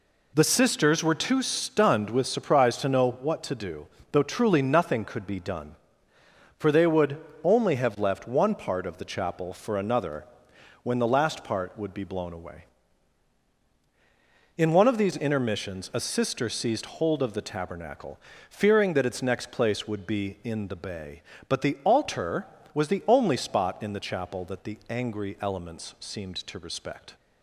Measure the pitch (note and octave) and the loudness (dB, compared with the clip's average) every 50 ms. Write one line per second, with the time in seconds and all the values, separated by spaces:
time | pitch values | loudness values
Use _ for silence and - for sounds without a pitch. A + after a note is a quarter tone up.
0 | _ _ _ _ _ _ - C#3+ D#3 - - - C4 A#3+ - - D#3 D3+ D#3 D#3+ | _ _ _ _ _ _ 2 2 4 4 4 4 4 2 2 2 4 4 4 4
1 | E3+ D#3+ D#3+ D#3+ - - B3+ C4+ - - - - - - _ - G#3+ G3+ C3 G#2+ | 2 0 0 0 0 -2 0 0 0 -2 -4 -6 -6 -2 _ 4 6 6 4 4
2 | G#2 G2+ A2+ C3 B2+ - - C3+ - - D#3+ C#3+ B2+ A#2+ A#2 - - C#3 C3 C3 | 0 0 0 0 0 0 -4 -6 0 4 6 6 6 4 4 0 -2 0 2 4
3 | B2+ B2 A#2 - B2+ D3+ D#3+ - - - D3 A2+ G#2+ F#2 D#2 D2 D2+ - _ - | 2 2 0 -4 -4 -4 -4 -4 -6 -8 -8 -6 -6 -8 -8 -10 -12 -18 _ -20
4 | - _ - D3 C#3+ - - - A#3+ A3 F3+ D3 C3+ C3 C#3 E3 - - C#3 A2+ | -14 _ 2 2 2 2 0 0 4 4 4 4 4 4 4 4 4 2 -2 -2
5 | G2+ - - B2 G2 F#2+ G2+ F#2 F2+ - F#2 D#2+ D2 D2+ D2 _ _ _ _ _ | -2 -6 -8 -8 -6 -6 -6 -6 -4 -6 -6 -6 -8 -12 -18 _ _ _ _ _
6 | _ _ _ _ _ _ _ _ - _ _ _ - D3+ C#3+ D#3+ E3+ E3+ D#3 D#3 | _ _ _ _ _ _ _ _ -20 _ _ _ 2 4 6 6 6 6 6 4
7 | C#3+ C#3 C#3+ D#3 - - - - - E3+ G#3 B3 A#3 F#3+ C#3+ A#2+ C3 A#2+ G2+ G#2 | 4 2 0 -10 -12 -20 -20 -2 2 4 4 4 4 2 2 2 0 -2 0 0
8 | G#2 G2 F#2+ - - A#2 B2 C#3+ F#3 G#3+ G3+ - - - F#2 F#2 F2+ F2+ E2+ - | 0 0 0 -2 -6 -2 0 2 2 2 0 -4 -4 -4 -2 -2 -2 -6 -8 -8
9 | G2 - - - F#2+ F2 - - F#2 F2 F#2 - - - G#2+ G2 G2 G#2+ A#2+ B2 | -12 -8 -6 -4 -4 -4 -4 -6 -10 -10 -10 -12 -6 -4 -4 -2 0 0 0 0
10 | F#2 D#2 D2+ D2 - - - - _ _ _ - - - - _ _ A#2+ B2 B2 | 0 -2 -8 -10 -12 -16 -20 -20 _ _ _ -20 -20 -20 -20 _ _ -2 0 0
11 | A#2+ A2+ B2+ C3+ D3+ D3+ - - - - A2+ F#2+ F#2 F2+ - A2+ G#2 F#2+ - G#2 | 2 2 4 2 2 0 -2 -6 -6 -4 -4 -4 -4 -6 -8 -10 -10 -8 -6 -8
12 | G2 F2+ F#2+ F#2 F2+ F2 E2+ E2 E2+ E2 - E2 - _ _ _ _ _ _ _ | -8 -6 -6 -6 -6 -6 -10 -14 -14 -16 -18 -20 -20 _ _ _ _ _ _ _
13 | _ _ _ _ _ _ _ _ _ _ _ _ _ _ _ _ _ _ _ _ | _ _ _ _ _ _ _ _ _ _ _ _ _ _ _ _ _ _ _ _
14 | _ _ _ _ _ _ _ _ _ _ _ - E3 D#3+ D#3+ F3+ G#3 B3+ B3 G#3+ | _ _ _ _ _ _ _ _ _ _ _ 2 2 6 8 8 6 6 6 4
15 | G#3+ F3+ - D#3 D#3 C#3+ D3 C3+ B2 A2+ G#2 - - G2+ F#2+ F#2+ F#2 - - B2 | 2 2 2 0 0 0 2 2 2 0 -2 -2 -4 -8 -10 -10 -10 -6 -6 -6
16 | - - - - A#3 - - - B2+ G#2+ - - - A#2+ A2+ A2 - - - - | -4 -2 -2 -2 -2 -2 -2 -4 -4 -4 -4 -4 -2 -2 -2 -2 -6 -12 -6 -2
17 | D#3+ D#3+ D#3 C#3+ C#3 A#2 G2 G#2 F#2+ - - G2 F2+ - F2+ E2+ E2+ D2+ C#2 - | 0 0 2 0 -2 -2 -2 -6 -8 -6 -8 -8 -6 -6 -8 -10 -10 -12 -12 -12
18 | - C#2+ C#2+ _ _ - - - - _ - - - G3+ A3 G#3+ G#3 F#3+ D#3+ C#3 | -14 -14 -14 _ _ -20 -20 -20 -20 _ -4 2 4 6 6 6 4 4 2 2
19 | B2 B2 - - C3 B2+ A#2+ - - - - - B2 G#2+ G2+ - - - G#2 G2+ | 2 2 -2 -2 0 0 0 -2 -4 -10 -2 0 2 2 2 0 -4 -6 -8 -6
20 | F#2 - G#2+ G#2 G2+ G2 G2 _ - A#2+ A2 G#2+ G#2 F#2 F#2+ E2+ - G2 F2 E2 | -4 -4 -2 -2 -2 -4 -8 _ -8 -6 -6 -4 -6 -6 -8 -10 -10 -10 -10 -10
21 | D2+ D2 D2 - _ - - - - _ - - - D3 C#3 - - F#3+ A#3 D4 | -10 -12 -14 -18 _ -20 -20 -20 -4 _ -4 0 0 -2 -2 0 2 2 2 2
22 | D4 - - B2+ F#2 E2+ G2 E3+ G#3 - - - - - _ D3 D3+ D3 G3 F#3+ | 2 -2 -6 -6 -4 -4 -4 -4 -6 -8 -20 -20 -20 -6 _ -2 0 0 -2 -2
23 | - - A#3 C4+ B3 F3+ C3 A2+ - - - G#2+ F#2 F2+ F#2+ - A2+ G#2+ G2+ G2 | 4 4 4 6 6 2 0 0 -2 -2 0 0 0 0 -2 -6 -8 -8 -8 -8
24 | - - G#2 F#2+ F2+ - - F#2 F#2 F2 G2 - _ A2 G#2 - - - A#2 B2 | -6 -6 -6 -6 -6 -6 -8 -8 -8 -8 -10 -10 _ -12 -12 -12 -10 -6 -6 -4
25 | B2 A#2+ G2+ G#2 G#2 G2 G2 - G#2 G2+ F#2+ F#2 F2 E2+ E2 D#2 - - - _ | -4 -4 -4 -6 -6 -8 -6 -4 -4 -4 -4 -4 -8 -10 -14 -14 -16 -16 -16 _
26 | - - - A2+ G2 F#2 F2 - - - - F#2 E2 E2 - - _ F2 - - | -16 -12 -10 -10 -10 -8 -10 -10 -10 -10 -14 -14 -12 -12 -12 -10 _ -12 -12 -12
27 | _ - - _ _ _ _ _ | _ -20 -20 _ _ _ _ _